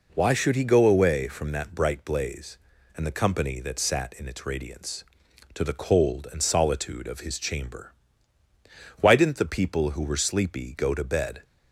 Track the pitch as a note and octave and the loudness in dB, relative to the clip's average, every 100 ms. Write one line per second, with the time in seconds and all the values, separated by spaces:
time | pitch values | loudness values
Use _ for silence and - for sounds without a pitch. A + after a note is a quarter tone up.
0 | _ - G2 C3 C#3 C3 B2+ A#2+ A#2 F#2+ | _ 0 2 2 2 0 6 6 8 8
1 | F2+ D2 B1+ - D2+ D2 D2 E2+ D#2 C#2+ | 6 2 -4 -6 -6 -6 -8 0 0 0
2 | - D2 C2 B1 - - _ _ _ - | -4 -4 -4 -8 -16 -20 _ _ _ -6
3 | D#2 - G#2 F2 C#2 C2 C2 C2+ - C#2 | -6 0 0 0 -2 -4 -8 -4 -2 -2
4 | B1 - C#2 B1+ C#2 C2+ A#1+ - - - | -4 -10 -12 -10 -8 -8 -8 -12 -12 -12
5 | - _ _ _ _ - D2 C#2 - F#2 | -14 _ _ _ _ -4 -4 -4 2 4
6 | D2 B1+ - D#2+ - F2 D#2 C#2 - B1 | 4 -2 -10 -6 0 2 2 0 -6 -10
7 | B1 - D2+ - - D2 B1 - - _ | -10 -10 -10 -8 -6 -6 -8 -12 -18 _
8 | _ _ _ _ _ _ _ - - - | _ _ _ _ _ _ _ -20 -20 2
9 | G#2 B2 E3 C#3 D#2+ - F#2 E2 D2 C#2+ | 6 8 6 2 -2 0 0 0 0 -2
10 | D2 C#2+ - G2 F#2+ C2 B1 C2+ C#2 C#2 | -4 -2 -2 0 -2 -4 -10 -4 -2 -2
11 | C2+ D#2+ B1 - _ _ _ | -2 -2 -4 -10 _ _ _